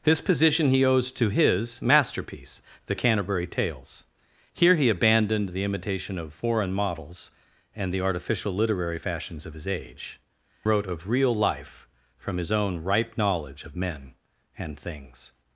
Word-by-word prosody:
This 160 0 +4
position 160 -5 +4
he 130 0 +5
owes 130 -1 +3
to 120 -4 0
his 115 +4 +2
masterpiece, 145 +3 +1 0.2
the - - -1
Canterbury 100 -6 +1
Tales. - - -5 0.5
Here 175 +1 +6
he 145 -8 +3
abandoned 110 -1 +3
the 95 +2 -4
imitation 100 -1 -3
of 80 -3 -8
foreign 110 -1 -1
models 90 -4 -4 0.5
and 95 -4 -3
the 95 - -1
artificial 95 +3 -1
literary 90 -5 -1
fashions 80 -1 -6
of 80 - -10
his 80 +1 -10
age, 75 -11 -6 0.4
wrote 105 -2 +2
of 90 +3 -7
real 125 -1 +3
life 105 - -2 0.3
from 90 +7 -5
his 90 +3 -4
own 100 -6 0
ripe 115 +5 0
knowledge 80 -9 -1
of 75 0 -14
men 80 -8 -6 0.4
and 75 -3 -8
things. 70 -7 -12
100 Hz, 150 wpm, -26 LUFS, 85-115 Hz, 0.5 s, Here